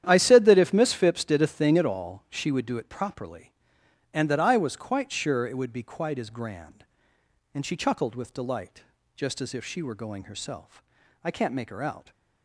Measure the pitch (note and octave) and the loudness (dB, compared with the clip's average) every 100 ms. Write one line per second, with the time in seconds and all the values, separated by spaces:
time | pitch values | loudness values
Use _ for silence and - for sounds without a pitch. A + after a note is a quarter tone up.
0 | - F3+ - B3 A3 F#3+ F3 G3 B3+ - | 4 4 8 8 10 8 6 4 2 4
1 | F3+ - - D3 D#3 - D3+ E3+ D3+ F#2+ | 2 2 0 2 2 2 4 4 2 -4
2 | F2+ G2 _ - D#3 C3+ A2+ A#2+ - - | -8 -14 _ -6 -2 -2 -4 -8 -10 -8
3 | G3 - F#2 E2+ - _ _ _ _ _ | -8 -8 -16 -16 -20 _ _ _ _ _
4 | _ D#3 D#3 D3 F#3 B3 D3 - - C4+ | _ -4 0 2 4 2 0 -6 -4 -4
5 | C4+ - D#3 B2+ A#2+ B2+ B2+ A#2+ A2+ - | -4 -4 -2 -2 -2 -6 -6 -8 -12 -8
6 | D#3+ C#3 A2 A2+ A2+ F#2 D#2 - _ _ | -6 -6 -10 -10 -10 -10 -18 -20 _ _
7 | _ _ _ _ _ C#3 C#3 F3 C#4 B3+ | _ _ _ _ _ -10 -8 -4 -4 -2
8 | C3 A#2 A#2 - B2 A#2+ F#2 - _ _ | -4 -6 -12 -8 -6 -6 -8 -20 _ _
9 | _ - C3+ - B2+ B2 - F#3 D3 G#2 | _ -10 -8 -6 -8 -8 -10 -10 -10 -10
10 | A2 G2+ F#2+ G2+ - G2 - - _ _ | -10 -10 -12 -14 -12 -12 -16 -20 _ _
11 | _ _ E3+ - G3 B2+ A2+ G2 C#3+ - | _ _ -10 -4 -4 -4 -10 -10 -10 -10
12 | _ _ _ _ | _ _ _ _